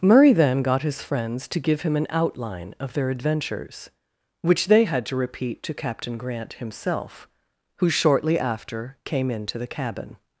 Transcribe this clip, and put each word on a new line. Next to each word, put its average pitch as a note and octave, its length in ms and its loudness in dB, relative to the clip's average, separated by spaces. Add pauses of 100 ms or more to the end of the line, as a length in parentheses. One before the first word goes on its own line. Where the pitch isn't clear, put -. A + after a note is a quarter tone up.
Murray B3+ 300 8
then C3+ 300 4
got C3 180 2
his D3 220 -4
friends A#2+ 460 -4
to - 100 -4
give D3+ 220 0
him D3+ 140 0
an D3+ 140 0
outline A2 720 -4
of C3+ 140 -8
their C3 180 -2
adventures, C3 800 -4 (500)
which E3 240 2
they G#3+ 200 6
had C#3 200 -2
to - 100 -6
repeat B2+ 480 -4
to - 120 -6
Captain A#2+ 420 -6
Grant A#2 360 -8
himself, - 760 -8 (480)
who F3 120 2
shortly D#3 500 2
after A#2 680 -6
came C3 240 -2
into A2 300 -6
the A#2+ 80 -6
cabin. A#2 500 -8 (240)